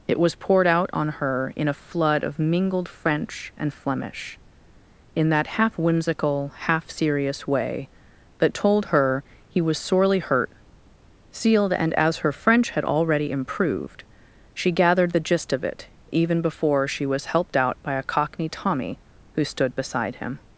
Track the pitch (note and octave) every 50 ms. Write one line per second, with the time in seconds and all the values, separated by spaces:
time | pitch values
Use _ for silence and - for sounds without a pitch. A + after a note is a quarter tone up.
0 | _ - - - E3+ E3+ - - - - G3 F#3+ F#3 F3 E3 E3+ F#3 - - D#3+
1 | D#3 D3+ D3 - D3 C3+ C3 B2+ C3 - - - D#3 D3+ D3 - - - - E3+
2 | D#3+ D3+ D3+ D3+ - D3 C#3+ - D#3 D#3 E3+ F3+ F#3+ F#3+ F#3 F#3 F3+ - - -
3 | - E3 D3+ D3+ E3 - - - - - - - D#3 D3 - - - C#3 C3+ C3
4 | C3 - - - - - - - - - - - - - - - - - - -
5 | - - - E3+ D#3 D#3+ D#3+ D3+ D#3 - - - A3 - - - E3 E3+ E3 E3
6 | D#3+ E3+ D#3 - - D3 C#3+ C#3+ C#3 C#3+ - - - - E3 D#3+ - - - -
7 | D#3+ D3+ D3 C#3+ C#3 C3+ C#3 - - - C#3 C3 A#2 B2 A2+ A#2 C#3 - - -
8 | - - - - - - - _ - - - - - G3+ G#3 G#3 G#3 - - D3
9 | C3+ C3 C3 C#3 - - - - - - - F3+ E3 D#3+ D#3 - - - F#3 F#3
10 | F#3+ G3 G3 F#3 - - C#3+ B2+ - - - - - - - - - - - _
11 | - - - _ - - - - - A3+ A3 G#3 G3+ F#3+ F3+ - D#3+ D#3+ - -
12 | D#3 D#3+ D#3+ - - D3+ C#3+ - - A3+ A3+ A#3+ A#3+ - - D#3 - - C#3+ D3+
13 | E3 D#3+ D#3 D3 D3+ C#3 C3 C#3 C3 - - - G3 D3+ G2+ D#2 C2+ - - -
14 | - - - - - - - - - - _ - - F#3 E3 E3+ F3+ E3+ F3 F3+
15 | F3+ F3 E3+ E3 D#3+ - F3 E3 - - C#3+ B2+ - F2 - - - - - -
16 | - - - E3 E3 E3 E3+ E3+ E3 E3 - - - D3+ C#3+ C#3 C3+ C3+ - -
17 | C#3+ C3+ C3+ C3 - - - E3 F3+ - - C#3 C3 B2+ - - - D3 C#3 C3+
18 | C3 - - D3+ D3 D3+ - - E3 D#3 - - - G3 E3+ C3 - E2+ G2 -
19 | - - - - - - - - D3+ - - - C3+ B2+ - - C3 - - B2
20 | A2+ G2+ B2+ - - B2 C3+ D3 - - -